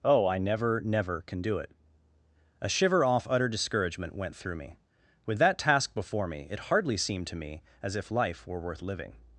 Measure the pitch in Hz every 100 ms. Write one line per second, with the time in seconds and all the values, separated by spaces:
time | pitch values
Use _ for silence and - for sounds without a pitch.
0 | 127 139 95 95 98 110 117 113 104 107
1 | 92 85 - 90 95 92 71 _ _ _
2 | _ _ _ _ _ _ - - 190 180
3 | 131 123 - 127 123 110 - 110 90 90
4 | 85 95 90 - 98 82 71 - _ _
5 | _ _ - 107 170 185 151 139 - -
6 | - 107 90 76 71 104 - 196 170 101
7 | - 95 87 85 76 78 _ _ 98 101
8 | - 113 107 87 - 87 85 80 90 92
9 | 55 - -